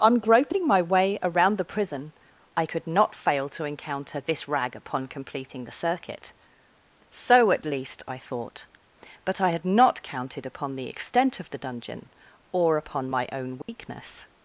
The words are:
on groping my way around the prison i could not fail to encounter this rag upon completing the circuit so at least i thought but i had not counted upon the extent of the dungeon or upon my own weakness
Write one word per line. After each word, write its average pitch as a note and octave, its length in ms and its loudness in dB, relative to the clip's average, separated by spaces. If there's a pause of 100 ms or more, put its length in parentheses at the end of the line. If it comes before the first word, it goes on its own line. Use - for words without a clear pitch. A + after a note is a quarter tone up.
on A#3 140 8
groping B3 500 4
my G3+ 160 6
way F#3+ 400 2
around F3+ 380 4
the F3+ 120 -4
prison D#3 420 -4 (420)
i E3 100 0
could D#3+ 220 -4
not F3 300 2
fail C#3+ 340 0
to - 140 -8
encounter C#3+ 560 -6
this - 280 -4
rag C3 280 -2
upon C3 320 -4
completing C3+ 560 -10
the A#2 80 -12
circuit - 640 -6 (760)
so A#3+ 400 4
at D#3 160 2
least C#3 420 -6
i B2+ 120 -8
thought - 480 -10 (580)
but F#3+ 160 -2
i F#3 80 4
had E3 160 -2
not G#3 380 4
counted C3 420 -8
upon C3+ 300 -6
the C3 120 -6
extent - 520 0
of E3+ 100 -10
the C3+ 80 -8
dungeon A#2+ 520 -10 (420)
or E3 260 4
upon C3+ 320 -4
my B2+ 240 -2
own B2+ 260 -6
weakness - 680 -12 (180)